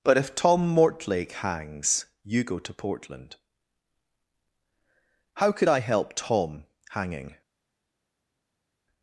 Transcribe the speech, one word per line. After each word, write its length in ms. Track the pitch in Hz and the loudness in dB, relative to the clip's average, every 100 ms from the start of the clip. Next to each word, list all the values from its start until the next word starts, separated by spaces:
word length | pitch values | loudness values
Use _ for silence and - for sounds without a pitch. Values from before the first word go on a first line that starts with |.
"But 140 | - 131 | 4 4
if 160 | 139 | 2
Tom 340 | - 175 175 175 | 2 4 4 4
Mortlake 640 | 165 160 - - 92 87 | 4 4 2 -2 -2 -2
hangs, 720 | - 101 85 76 76 71 - - _ | -6 -6 -6 -10 -6 -2 -2 -4 _
you 200 | 101 117 | -2 -2
go 160 | 120 87 | 0 -6
to 140 | - | -6
Portland." 640 | - 101 87 - 67 64 - _ _ _ _ _ _ _ _ _ _ _ _ _ _ _ _ _ _ _ | -8 -6 -6 -10 -16 -16 -20 _ _ _ _ _ _ _ _ _ _ _ _ _ _ _ _ _ _ _
"How 160 | - 208 | 0 0
could 180 | 202 175 | 4 2
I 120 | 135 | 2
help 340 | 113 107 - - | 2 0 0 -8
Tom 500 | - 110 82 76 - _ _ | -2 0 0 -8 -18 _ _
hanging?" 460 | 107 90 78 69 - _ _ _ _ _ _ _ _ _ _ _ _ _ _ _ _ | -8 -6 -8 -12 -18 _ _ _ _ _ _ _ _ _ _ _ _ _ _ _ _